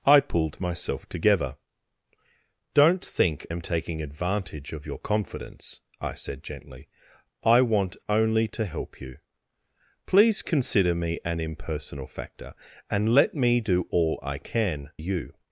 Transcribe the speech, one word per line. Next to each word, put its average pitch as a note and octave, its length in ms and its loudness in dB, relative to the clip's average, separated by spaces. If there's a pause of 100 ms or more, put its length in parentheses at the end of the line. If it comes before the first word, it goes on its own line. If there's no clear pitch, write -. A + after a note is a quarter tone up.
I C#3+ 140 8
pulled D#2+ 400 0
myself F2 480 -4
together. E2 500 2 (1160)
"Don't E3+ 300 4
think E2 460 0
am E2+ 120 -4
taking E2 400 -2
advantage E2 720 -4
of D2 140 -8
your C#2+ 120 -6
confidence," - 840 -4 (200)
I C2+ 140 -4
said C2+ 280 -8
gently; C#2+ 460 -12 (560)
"I A#2 180 6
want G#2 340 0 (120)
only A2 400 2
to A2 180 -4
help D2+ 340 -8
you. C2 180 -10 (880)
Please G#3+ 360 4
consider G2+ 520 2
me E2+ 300 -2
an E2+ 140 -2
impersonal D#2 680 -6
factor, - 480 -12 (360)
and G#2+ 240 2
let D3 200 4
me A#2+ 260 2
do F2+ 300 2
all E2 320 2
I C#2 160 -6
can E2 580 -2
you. E2 380 -4 (180)